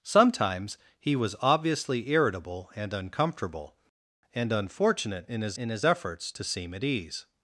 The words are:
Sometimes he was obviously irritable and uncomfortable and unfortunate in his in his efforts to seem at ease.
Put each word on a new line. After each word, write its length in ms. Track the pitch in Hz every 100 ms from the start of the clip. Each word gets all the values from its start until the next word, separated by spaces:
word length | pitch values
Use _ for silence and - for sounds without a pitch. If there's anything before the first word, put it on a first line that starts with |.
Sometimes 720 | - 202 240 - 101 92 101 - _ _
he 160 | 147
was 200 | 139 110 101
obviously 680 | 131 156 160 151 - 123 117
irritable 640 | 156 131 92 85 90 92
and 180 | - 104
uncomfortable 800 | 101 92 - 160 - 92 78 76 _ _ _ _ _ _
and 180 | 120 117
unfortunate 760 | 110 98 - 214 214 110 92 -
in 140 | 117
his 160 | 107 98
in 140 | 117
his 160 | 110
efforts 480 | 151 175 90 82 -
to 140 | -
seem 300 | 95 95 87
at 100 | 95
ease. 420 | 139 127 80 - - _